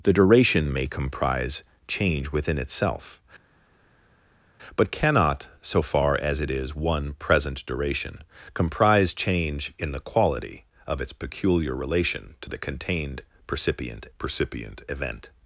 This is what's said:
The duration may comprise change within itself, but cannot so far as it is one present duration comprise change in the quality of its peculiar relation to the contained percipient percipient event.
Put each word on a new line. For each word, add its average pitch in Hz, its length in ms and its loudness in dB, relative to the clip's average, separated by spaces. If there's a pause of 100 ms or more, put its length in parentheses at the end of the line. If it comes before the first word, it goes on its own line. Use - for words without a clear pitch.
The 98 100 6
duration 95 600 6
may 67 140 -2
comprise 65 720 -4 (260)
change 73 440 -2
within 76 260 -2
itself, - 640 -2 (1500)
but - 140 4
cannot 92 580 2 (140)
so - 200 2
far 71 380 2
as 73 220 -2
it 71 80 -4
is 67 260 -4
one 73 380 -2
present 71 500 0
duration 71 560 -4 (320)
comprise 98 640 4
change 80 640 -2
in 76 140 -4
the 67 80 -6
quality 73 680 -2 (200)
of 73 140 -4
its - 140 -8
peculiar 80 600 -2
relation 67 680 -4
to - 80 -14
the - 100 -8
contained 71 640 -6 (240)
percipient 60 720 -2
percipient - 720 -6
event. 67 420 -8 (160)